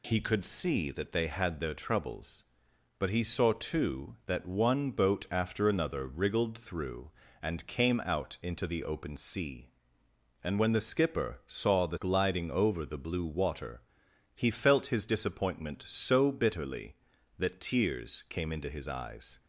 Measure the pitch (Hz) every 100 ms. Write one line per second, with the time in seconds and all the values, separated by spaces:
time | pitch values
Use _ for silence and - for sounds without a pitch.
0 | - 113 - 110 - - 180 131 73 71
1 | 78 85 80 80 90 78 80 76 - 107
2 | - 53 - - _ _ _ _ _ _
3 | 95 113 113 - 117 107 - 165 110 65
4 | 69 - - 90 87 95 113 135 139 110
5 | 98 101 - 90 90 - 104 98 76 69
6 | 67 69 101 110 117 113 - 87 67 60
7 | 67 _ - _ 78 85 - - 123 120
8 | - 78 69 - 90 85 85 82 - 78
9 | 73 73 - 98 78 62 - _ _ _
10 | _ _ _ _ 87 101 110 113 - -
11 | 160 80 62 - - - 110 95 87 82
12 | 92 95 98 87 85 73 107 87 73 73
13 | 76 90 82 76 92 78 58 57 _ _
14 | _ _ _ - 120 - 139 139 - 113
15 | - 107 101 - 95 - 78 71 - -
16 | - 131 139 143 113 87 69 62 53 -
17 | _ _ _ - 90 - - 127 95 64
18 | 55 - - - 80 80 71 73 71 64
19 | 58 55 - -